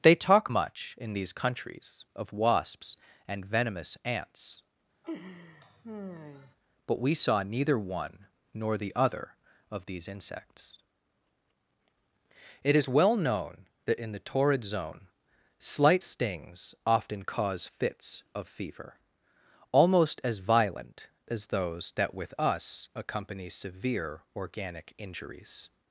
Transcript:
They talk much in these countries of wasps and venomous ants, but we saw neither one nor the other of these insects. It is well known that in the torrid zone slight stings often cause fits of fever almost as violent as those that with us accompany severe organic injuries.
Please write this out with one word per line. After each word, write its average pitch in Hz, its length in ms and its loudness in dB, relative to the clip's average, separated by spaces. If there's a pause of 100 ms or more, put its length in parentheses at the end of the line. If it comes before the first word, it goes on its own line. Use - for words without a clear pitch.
They 165 140 10
talk 196 360 4
much - 500 -4
in 113 140 -6
these 98 200 -4
countries - 720 -6 (100)
of 104 180 -8
wasps 104 640 0 (300)
and 98 180 -8
venomous 104 600 -2
ants, - 580 -6 (2250)
but - 140 0
we 131 140 4
saw 110 280 2
neither 123 360 2
one 92 480 -6 (280)
nor 110 240 -2
the 98 160 -6
other - 400 0 (340)
of 101 180 -8
these 90 200 -8
insects. - 720 -8 (1800)
It 143 140 6
is 143 120 6
well 170 280 6
known 101 500 -2 (180)
that - 140 0
in 113 140 -8
the 101 80 -6
torrid 135 440 2
zone 95 440 -6 (500)
slight 156 460 4
stings - 720 -4 (100)
often 107 380 2
cause 98 420 -2
fits - 580 -4 (120)
of 104 140 -8
fever - 500 -10 (760)
almost 170 520 6
as 117 140 0
violent 98 720 0 (180)
as 117 200 -4
those 87 440 -2
that - 220 -2
with 92 240 -8
us - 560 -2
accompany 98 560 -8
severe 92 720 -4 (140)
organic 92 600 -8
injuries. 87 720 -10 (200)